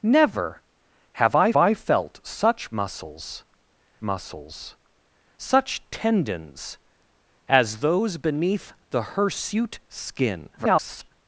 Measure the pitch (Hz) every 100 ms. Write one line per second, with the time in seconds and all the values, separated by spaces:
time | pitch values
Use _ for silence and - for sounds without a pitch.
0 | 214 294 294 120 85 - _ _ _ _
1 | _ - 113 147 202 175 180 220 - 120
2 | 80 - - - 220 233 - 110 98 -
3 | 78 78 - - _ _ _ _ _ _
4 | 107 95 - 78 73 - - - _ _
5 | _ _ _ _ - 262 262 - _ -
6 | 226 220 123 85 78 71 - - _ _
7 | _ _ _ _ - 131 113 110 147 180
8 | 226 165 160 147 180 208 - _ _ 123
9 | 107 - 202 - - 214 233 - _ -
10 | - - 123 90 73 _ 123 180 - -
11 | - _